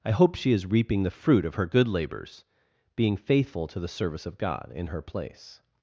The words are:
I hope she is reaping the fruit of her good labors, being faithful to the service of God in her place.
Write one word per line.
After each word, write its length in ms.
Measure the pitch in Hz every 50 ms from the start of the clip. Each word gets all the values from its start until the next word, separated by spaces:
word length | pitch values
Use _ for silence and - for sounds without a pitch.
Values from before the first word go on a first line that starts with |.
| _
I 80 | 110
hope 240 | 107 98 180 175 175
she 160 | - - 135
is 140 | 117 98 92
reaping 380 | 92 104 117 117 - 110 98 95
the 80 | 90
fruit 340 | - - - 165 143 101 78
of 100 | 82 -
her 100 | -
good 240 | 95 82 - 123 127
labors, 580 | 117 95 87 78 69 - 50 50 - - - _ _ _ _ _ _ _ _ _ _ _
being 220 | - 117 107 101
faithful 500 | 95 _ - 139 139 131 - - 87 80
to 120 | 78 - 95
the 100 | 87 85
service 360 | - - 104 85 78 78 -
of 120 | 87 90
God 340 | - 107 92 76 - - - 60
in 120 | 76 87
her 140 | 78 85 80
place. 600 | - - - 98 73 - - - - - - _ _ _ _ _